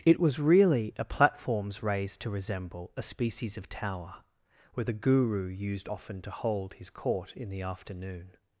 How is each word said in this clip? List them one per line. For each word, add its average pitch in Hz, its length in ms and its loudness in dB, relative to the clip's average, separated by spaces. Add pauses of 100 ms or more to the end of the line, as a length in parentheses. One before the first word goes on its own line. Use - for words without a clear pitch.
It - 160 8
was 151 200 2
really 151 580 6
a - 80 -4
platforms 104 800 0
raised 98 400 -2
to 113 80 -4
resemble 92 680 -6
a 123 60 -4
species 117 560 -2
of 95 100 -12
tower, 90 560 -8 (480)
where 120 120 -4
the 110 100 -2
Guru 110 540 4
used 98 420 -4
often 98 340 -8
to - 80 -10
hold 101 440 -2
his - 180 -6
court 98 440 -4
in 113 140 -8
the 95 140 -6
afternoon. 92 680 -8 (280)